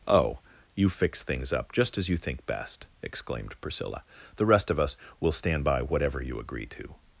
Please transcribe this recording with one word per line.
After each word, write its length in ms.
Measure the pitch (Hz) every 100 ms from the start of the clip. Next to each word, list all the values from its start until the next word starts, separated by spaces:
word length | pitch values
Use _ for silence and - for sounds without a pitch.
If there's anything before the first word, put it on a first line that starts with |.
| -
"Oh, 320 | 98 58 - - - _
you 160 | - 98
fix 340 | - 87 -
things 300 | - 65 64
up 180 | 67 -
just 260 | - 123 -
as 120 | 90
you 80 | 87
think 300 | - 65 -
best," 400 | 50 - - - _
exclaimed 500 | - - - 60 50 -
Priscilla. 420 | - - 50 - - - - -
"The 100 | 107
rest 240 | 104 -
of 80 | 76
us 180 | 73 - - -
will 140 | 82
stand 300 | 76 90 78
by 200 | 71 67
whatever 400 | 65 76 71 67
you 160 | 62 57
agree 260 | 55 60
to." 300 | 53 - - - _ _